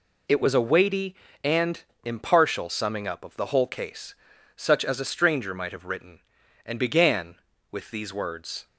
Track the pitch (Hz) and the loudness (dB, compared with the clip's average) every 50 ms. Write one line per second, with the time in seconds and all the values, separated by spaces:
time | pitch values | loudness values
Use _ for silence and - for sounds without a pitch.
0 | _ _ _ _ _ - 143 139 - 139 127 131 117 113 147 175 196 202 196 190 | _ _ _ _ _ 2 2 4 4 4 4 4 4 6 6 6 6 4 2 -2
1 | 190 190 190 _ - - - _ - 143 160 165 170 170 - - - _ _ _ | -4 -6 -10 _ -20 -20 -18 _ -2 0 2 2 0 0 -2 -6 -12 _ _ _
2 | _ 120 117 113 - - 180 165 160 - - - 87 87 - - 113 107 110 104 | _ -8 -6 -6 0 4 6 6 6 4 2 -4 -6 -6 -4 -2 -2 -2 -2 -4
3 | 104 98 87 - - 90 _ - 104 - - 135 127 - - - 101 78 - - | -6 -6 -8 -8 -12 -14 _ -6 -4 0 2 2 2 0 -2 -8 -8 -8 -8 -14
4 | - - - _ _ _ - _ _ _ _ - - - 151 143 - - 131 123 | -16 -16 -18 _ _ _ -20 _ _ _ _ -8 2 2 2 2 2 -4 -4 -4
5 | 135 - - - 175 165 156 135 104 95 92 92 90 90 98 90 90 90 92 92 | -6 -8 -2 0 2 2 2 0 -4 -6 -6 -6 -6 -8 -8 -12 -6 -6 -6 -6
6 | - 92 85 - _ _ _ _ _ _ _ _ _ - 117 113 127 127 113 160 | -8 -16 -20 -20 _ _ _ _ _ _ _ _ _ -10 -4 -2 -2 2 4 4
7 | 175 156 120 95 85 85 87 _ _ _ _ _ _ _ - 101 - - - 107 | 4 4 2 0 -6 -8 -16 _ _ _ _ _ _ _ -8 -8 -8 -6 -8 -8
8 | 107 95 95 101 95 87 82 82 80 - - - - _ _ | -8 -6 -6 -4 -4 -4 -6 -8 -10 -12 -12 -12 -12 _ _